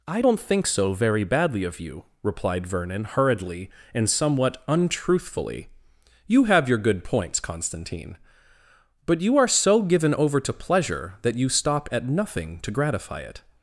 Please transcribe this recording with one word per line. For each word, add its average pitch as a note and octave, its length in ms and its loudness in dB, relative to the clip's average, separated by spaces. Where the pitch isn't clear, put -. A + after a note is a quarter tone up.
"I F#3+ 140 -2
don't A#3+ 220 4
think G3 260 0
so F#2+ 280 0
very G#2+ 300 2
badly B2+ 400 0
of F2 160 -8
you," D#2 240 -12
replied F#2 440 -2
Vernon F2+ 380 -4
hurriedly F#2+ 680 0
and A2+ 160 0
somewhat C3 600 0
untruthfully, E3 1000 -2
"you B3 180 6
have F3 240 4
your B2 100 4
good G#2 260 0
points, F#2+ 360 -2
Constantine, E2 760 -10
but E3 140 2
you A3 160 2
are C4 120 6
so G#3 340 4
given E3 320 2
over C#3+ 260 2
to - 120 -4
pleasure F#2 720 -2
that A#2 140 0
you C3 120 0
stop D3 420 -2
at A#2+ 140 -4
nothing B2 560 -4
to - 100 -8
gratify A2 500 -4
it." A#1+ 220 -14